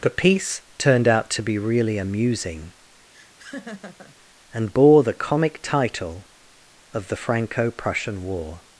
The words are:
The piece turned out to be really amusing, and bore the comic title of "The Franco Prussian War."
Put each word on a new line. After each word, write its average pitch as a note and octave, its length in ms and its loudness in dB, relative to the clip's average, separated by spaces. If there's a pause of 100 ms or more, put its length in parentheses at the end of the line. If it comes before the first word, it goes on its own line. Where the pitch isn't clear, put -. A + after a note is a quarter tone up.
The C#3 80 0
piece - 540 0 (160)
turned A#2+ 280 4
out A2 220 4
to - 140 -6
be G#2+ 160 -2
really A2 400 0
amusing, F#2+ 720 -4 (1800)
and A2 220 -4
bore D3 300 8
the A2+ 100 0
comic D#3 480 -2
title G2 640 -4 (640)
of G#2 180 -8
"The G#2 60 -4
Franco A#2 560 -2
Prussian G2+ 540 -6
War." F2 380 -8 (180)